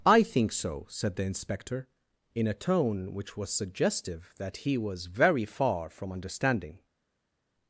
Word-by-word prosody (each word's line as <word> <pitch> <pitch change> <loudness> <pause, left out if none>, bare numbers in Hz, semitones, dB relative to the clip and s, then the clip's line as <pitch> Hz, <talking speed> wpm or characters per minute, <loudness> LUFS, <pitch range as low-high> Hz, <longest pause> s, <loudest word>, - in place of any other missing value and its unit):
"I 225 +1 +11
think 125 - +2
so," - - -3
said - - -2
the 100 - -1
inspector, 100 +7 -5 0.5
in 115 -1 +1
a 105 - -1
tone 110 - +1
which 100 +1 -9
was 100 -1 -4
suggestive 90 - -1
that 95 -1 -7
he 140 -2 0
was 100 -7 -3
very 115 - +5
far 105 - 0
from 95 +2 -9
understanding. 95 - -1
100 Hz, 150 wpm, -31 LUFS, 95-130 Hz, 0.5 s, I